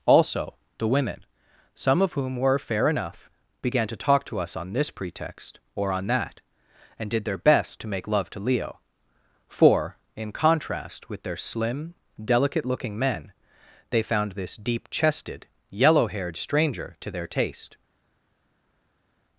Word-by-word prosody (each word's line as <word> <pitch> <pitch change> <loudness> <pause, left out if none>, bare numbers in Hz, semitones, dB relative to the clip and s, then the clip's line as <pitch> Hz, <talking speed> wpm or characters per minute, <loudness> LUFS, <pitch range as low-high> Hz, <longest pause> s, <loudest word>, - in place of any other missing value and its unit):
Also - - +5 0.2
the 110 - 0
women, 135 +2 0 0.5
some 135 +7 +3
of 195 -3 +2
whom 130 -3 -3
were 135 +2 +3
fair 115 -6 +1
enough, - - -4 0.3
began 125 -2 +1
to 115 +1 -7
talk 140 +2 +3
to - - -6
us 90 -1 -4
on 90 +3 -6
this 150 +5 +2
pretext 90 -3 -9
or 100 -1 -1
on 95 +1 -2
that, 125 +2 -1 0.6
and 110 -2 -5
did 110 -1 0
their 100 -3 -2
best 150 0 +4
to 110 - -7
make 95 -1 -4
love 105 -4 0
to 100 - -9
Leo; 125 +3 -1 0.7
for, - - +5 0.2
in 110 -1 -6
contrast 155 +3 0
with - - -8
their - - -5
slim, 135 +9 -2 0.3
delicate 140 +7 +2
looking 125 -4 -3
men, 130 -1 -1 0.6
they 115 - +3
found 105 -2 -1
this 95 -1 -5
deep 115 +1 -3
chested, 155 +2 0 0.2
yellow 140 +10 +6
haired 90 -5 -5
stranger 150 -3 0
to - - -6
their - - -5
taste. - - -3
120 Hz, 150 wpm, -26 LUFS, 105-140 Hz, 0.7 s, yellow